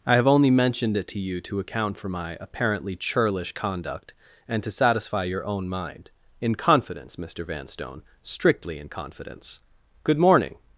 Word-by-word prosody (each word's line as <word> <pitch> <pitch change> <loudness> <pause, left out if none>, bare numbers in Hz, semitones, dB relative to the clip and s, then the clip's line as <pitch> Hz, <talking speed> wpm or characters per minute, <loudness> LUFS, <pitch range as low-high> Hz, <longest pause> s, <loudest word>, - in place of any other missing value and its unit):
I 120 - +6
have 120 +2 +4
only 140 0 +7
mentioned 125 -4 +3
it 95 - -3
to 105 - -6
you 95 -2 -5
to 100 - -5
account 105 +1 -3
for 100 - -8
my 85 -2 -6
apparently 100 -5 -3
churlish 95 -1 0
conduct 90 -4 -6 0.3
and 110 -2 -2
to 110 - -5
satisfy 105 -2 +2
your 90 +2 -4
own 100 -3 -4
mind. 90 -2 -8 0.3
In 115 -1 0
confidence, - - +2
Mister 85 - -8
Vanstone, 75 -6 -9 0.2
strictly 80 -4 +1
in 75 - -13
confidence. - - -10 0.4
Good 155 0 +3
morning!" 180 +2 +6
100 Hz, 160 wpm, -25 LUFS, 90-115 Hz, 0.4 s, only